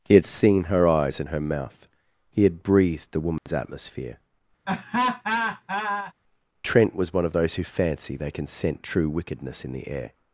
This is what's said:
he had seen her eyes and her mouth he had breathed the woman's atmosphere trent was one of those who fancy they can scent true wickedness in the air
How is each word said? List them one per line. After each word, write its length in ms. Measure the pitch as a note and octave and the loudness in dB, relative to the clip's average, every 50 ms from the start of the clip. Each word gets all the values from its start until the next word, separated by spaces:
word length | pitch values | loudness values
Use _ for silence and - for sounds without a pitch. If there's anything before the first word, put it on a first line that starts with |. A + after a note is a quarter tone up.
| _ | _
he 80 | - G#2 | 8 8
had 100 | F#2+ E2 | 8 8
seen 400 | - - - - G#2+ G2 G2 F2 | 6 0 4 4 6 4 4 2
her 220 | E2 G2+ F2+ F2 | 0 2 4 4
eyes 320 | E2+ D#2+ D#2 D2 C2+ C2 - | 4 4 4 2 0 -2 -6
and 100 | D2 D2 | -6 -6
her 100 | D#2+ D2+ | -4 -4
mouth 480 | D2+ D2+ D2+ C#2+ C2+ A#1+ - _ - _ _ _ _ _ _ _ _ _ | -4 -4 -4 -4 -6 -10 -14 _ -20 _ _ _ _ _ _ _ _ _
he 120 | _ G#2+ G2+ | _ 4 4
had 200 | F#2+ E2+ E2+ _ | 4 4 0 _
breathed 480 | G2 G2 G2 F#2+ F2 E2 D2+ - _ | 4 6 6 6 4 0 -4 -10 _
the 80 | - D#2+ | -6 -2
woman's 340 | D#2 E2+ D#2+ D2+ _ - E2 | -2 -2 -4 -4 _ -4 -4
atmosphere 640 | C#2+ - - - C2+ - - - - C2 A#1+ A#1+ _ _ _ _ _ _ _ _ _ _ F#3+ F#3+ - - - - A#3+ B3 B3+ A#3+ - _ G#3+ A3 A#3 A3+ G#3+ F3+ - _ - F#3+ G3+ A3 G#3 G3+ G3+ G3+ F#3 _ _ _ _ _ _ _ _ _ _ | -4 -4 -6 -10 -12 -12 -10 -10 -10 -12 -12 -14 _ _ _ _ _ _ _ _ _ _ -6 -6 -6 -6 -6 -2 0 0 0 -2 -4 _ -4 -2 -2 -2 -4 -6 -10 _ -8 -8 -6 -4 -4 -6 -6 -8 -12 _ _ _ _ _ _ _ _ _ _
trent 320 | - - - B2 A2 - - | -6 0 2 4 2 2 0
was 180 | F#2+ F#2 E2+ | -4 -4 -2
one 120 | - F#2 E2+ | -2 -2 -2
of 100 | E2 | 0
those 220 | E2+ F2 E2 E2 - | 0 0 0 0 -2
who 100 | - F2 | -4 -8
fancy 520 | - - - F#2 E2 D2+ - - - C#2 | -6 -2 -2 -2 -2 -2 -4 -8 -12 -8
they 140 | C#2 D2 C#2+ | -8 -8 -8
can 160 | - - D2 | -6 -8 -10
scent 360 | - - - - E2+ D2 - | -8 -6 -4 -4 -4 -4 -4
true 260 | - - - F#2+ D#2+ D2+ | -10 -4 -2 -2 -2 0
wickedness 560 | D2+ E2+ E2+ - D#2 B1+ C2+ C2 - - - | -2 -4 -6 -8 -12 -10 -10 -10 -8 -8 -8
in 80 | C2 | -8
the 140 | C2 C2 - - | -12 -12 -10 -10
air 240 | C#2+ C2+ A#1+ A#1 _ _ _ _ | -10 -10 -10 -12 _ _ _ _